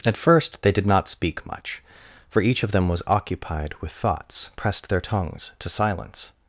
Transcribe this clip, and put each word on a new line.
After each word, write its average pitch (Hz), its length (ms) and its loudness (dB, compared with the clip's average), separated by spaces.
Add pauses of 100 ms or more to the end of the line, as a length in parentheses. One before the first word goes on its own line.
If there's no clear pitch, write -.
At 110 120 2
first - 440 4
they 101 100 4
did 98 140 0
not 98 220 4
speak - 380 -4
much, - 360 -12 (480)
for - 120 2
each 120 220 2
of 101 80 -2
them 92 180 4
was 87 160 0
occupied 82 760 -2
with - 100 -8
thoughts - 640 -4
pressed - 340 -4
their 90 120 2
tongues - 600 -4
to - 100 -8
silence. - 640 -2 (160)